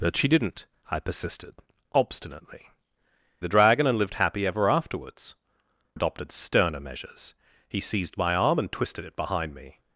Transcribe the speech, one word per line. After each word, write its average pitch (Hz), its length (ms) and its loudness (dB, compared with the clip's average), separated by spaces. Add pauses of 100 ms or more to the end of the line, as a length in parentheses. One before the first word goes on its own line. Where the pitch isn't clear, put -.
"But 87 160 0
she - 100 2
didn't," 139 380 0 (240)
I 80 100 -4
persisted - 540 -8 (400)
obstinately. - 760 -4 (760)
"The 87 40 -4
Dragon 110 380 6
and 127 100 4
lived 104 200 0
happy 98 320 0
ever 98 240 2
afterwards." - 640 -4 (580)
Adopted - 400 -4
sterner 82 480 0
measures. - 520 -12 (360)
He 104 100 -4
seized 92 380 -2
my 87 180 0
arm 131 240 2
and 101 100 -2
twisted - 360 -6
it 85 100 -16
behind 80 400 -4
me. 67 240 -18 (160)